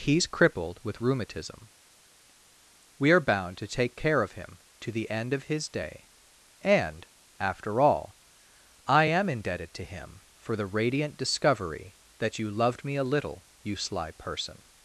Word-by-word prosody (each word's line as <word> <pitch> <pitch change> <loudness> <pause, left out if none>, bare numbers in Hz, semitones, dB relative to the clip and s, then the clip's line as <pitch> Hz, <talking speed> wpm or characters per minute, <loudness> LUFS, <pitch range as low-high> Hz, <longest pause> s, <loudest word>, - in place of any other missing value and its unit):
He's 155 +5 +4
crippled 155 - +2
with 105 +2 -7
rheumatism. 125 -3 -3 1.3
We 140 +3 +6
are 180 - +10
bound 95 - 0
to 105 - -8
take 120 +3 -1
care 155 -2 +3
of - - -6
him - - -15 0.2
to 120 - -8
the 110 -1 -4
end 110 +5 -3
of 135 -1 -2
his 155 0 -3
day. - - -8 0.5
And, 80 +2 +3 0.3
after - - -1
all, - - +4 0.7
I 155 +1 +7
am 175 +4 +3
indebted 100 - -5
to - - -10
him - - -14 0.2
for 115 - -6
the 105 -2 -3
radiant 120 +9 0
discovery 130 -1 0 0.2
that 110 -1 -2
you 110 -1 -3
loved 120 +5 0
me 140 0 -4
a 135 - +1
little 130 -9 -2 0.2
you 100 -2 -6
sly - - -4
person. - - -7
120 Hz, 160 wpm, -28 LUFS, 105-145 Hz, 1.3 s, are